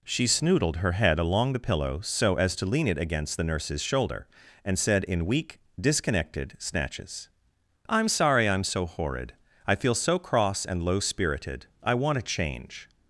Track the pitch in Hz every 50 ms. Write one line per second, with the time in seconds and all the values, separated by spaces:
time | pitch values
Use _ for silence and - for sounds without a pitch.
0 | _ - - - 123 120 - - 147 170 190 151 90 82 76 82 98 92 87 98
1 | 117 87 78 78 85 82 92 104 123 135 131 123 - - 98 76 71 65 67 82
2 | 104 - - - 123 104 90 - 92 90 - - 98 92 110 151 165 113 85 71
3 | 85 80 82 76 76 - - - 85 82 80 76 - - 73 71 - - - 135
4 | 120 - - 50 - _ _ - - - - _ _ 101 95 92 - 113 104 98
5 | 92 90 95 85 82 85 123 156 - - - _ _ _ _ - 90 135 151 -
6 | - 156 143 85 80 - - 73 69 - - _ - - - 87 69 - - -
7 | 50 - - - - _ _ _ _ _ _ _ _ _ _ _ _ - 226 220
8 | 220 220 - - 175 151 135 123 113 104 95 95 95 - - 98 90 82 - -
9 | 82 71 65 62 64 64 - _ _ _ _ _ _ - 98 - - 127 117 -
10 | - - 175 180 - - - 120 104 98 98 - - - - 87 85 87 90 101
11 | - - - - 95 78 71 71 - - 65 65 - _ _ _ - 110 123 120
12 | 135 151 147 131 - - - - 87 73 65 62 64 - - - - _ _ _
13 | _